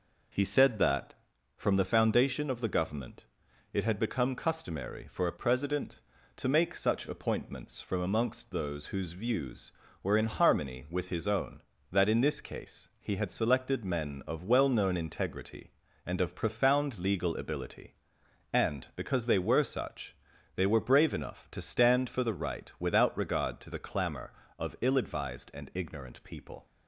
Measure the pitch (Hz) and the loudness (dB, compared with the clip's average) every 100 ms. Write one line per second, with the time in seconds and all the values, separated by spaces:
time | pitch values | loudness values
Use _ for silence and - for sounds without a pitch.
0 | _ _ _ - 95 - 135 107 80 69 | _ _ _ 0 4 6 6 6 2 2
1 | - - _ _ _ _ 104 95 92 113 | -4 -20 _ _ _ _ 2 4 4 4
2 | 110 120 135 135 147 123 110 87 80 73 | 6 4 2 0 -2 0 2 2 0 -4
3 | 62 - _ _ _ _ _ 104 107 101 | -10 -14 _ _ _ _ _ -2 0 0
4 | 110 - 127 127 - - - 78 58 55 | -2 0 0 0 -2 -2 -6 -6 -6 -10
5 | 71 - 87 - 120 127 139 147 123 - | -10 -2 -2 0 0 0 0 -2 -4 -12
6 | _ _ _ - 131 151 170 - 127 - | _ _ _ -4 2 2 2 0 0 0
7 | - 87 - 104 69 67 - - - 90 | -4 -4 -2 -2 -2 -10 -8 -10 -4 -2
8 | 90 107 120 - - 87 73 73 - 98 | 2 2 0 -4 -6 -4 -4 -6 -6 -4
9 | 87 87 117 101 65 58 - _ - - | -4 -6 -2 -2 -2 -8 -14 _ -20 -8
10 | 101 107 110 - 170 110 69 64 73 87 | 0 2 0 2 4 4 -2 -8 -4 -4
11 | - 85 95 95 62 64 _ _ _ 98 | -2 -2 0 0 -2 -10 _ _ _ 2
12 | 98 113 139 - - 62 - - - _ | 4 4 2 0 -4 -10 -6 -10 -10 _
13 | - 95 104 - 113 127 - 135 98 85 | -4 -2 0 0 2 0 0 -4 -2 -2
14 | 76 69 - 80 92 127 139 117 95 90 | -2 -6 -6 -6 2 4 6 4 2 2
15 | 80 - 92 69 62 - - _ _ _ | -2 -2 -4 -4 -12 -14 -16 _ _ _
16 | - 90 87 - 110 - 135 143 147 107 | -6 -2 -2 0 -4 2 2 2 0 -2
17 | 95 98 87 - 73 73 62 - - _ | 0 2 0 -2 -4 -4 -6 -10 -18 _
18 | _ _ _ _ _ 123 95 71 - - | _ _ _ _ _ 0 0 -2 -10 -10
19 | 90 135 113 101 92 135 139 - 50 - | -2 -2 2 2 4 2 2 -4 -6 -10
20 | - _ _ _ _ - 98 110 113 139 | -18 _ _ _ _ 0 4 4 4 4
21 | 156 95 64 - - - - - 120 123 | 4 0 -4 -8 -10 -6 -2 4 4 4
22 | 127 - 120 90 73 60 - - 87 104 | 0 0 -2 0 -4 -4 -10 -4 2 4
23 | 120 - 90 80 69 62 - 78 - 101 | 4 2 -2 0 -2 -4 -8 -8 -4 -2
24 | 90 69 53 - - - 82 - 127 135 | -2 -4 -10 -16 -20 -6 -6 0 0 0
25 | 101 76 69 64 - 71 73 92 85 73 | 0 -4 -4 -8 -10 -10 -6 -6 -6 -8
26 | 64 - - 78 - - _ _ | -10 -14 -12 -12 -10 -16 _ _